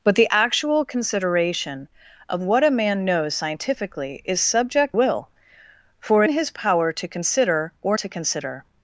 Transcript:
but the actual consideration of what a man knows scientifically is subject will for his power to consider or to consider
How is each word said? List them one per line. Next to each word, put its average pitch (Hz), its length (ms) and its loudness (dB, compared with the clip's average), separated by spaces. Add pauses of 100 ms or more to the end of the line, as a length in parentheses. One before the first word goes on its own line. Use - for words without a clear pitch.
but 202 120 4
the 226 160 6
actual 294 520 2
consideration 175 1040 -2 (400)
of 180 140 -4
what 214 220 2
a 302 80 4
man 208 340 0
knows 165 300 0
scientifically 156 880 -6
is 185 160 -2
subject 254 540 0
will 202 380 0 (720)
for 214 280 4
his 302 220 0
power 170 420 0
to 170 160 -8
consider 170 720 0
or 202 160 2
to 202 100 -6
consider 135 560 -6 (200)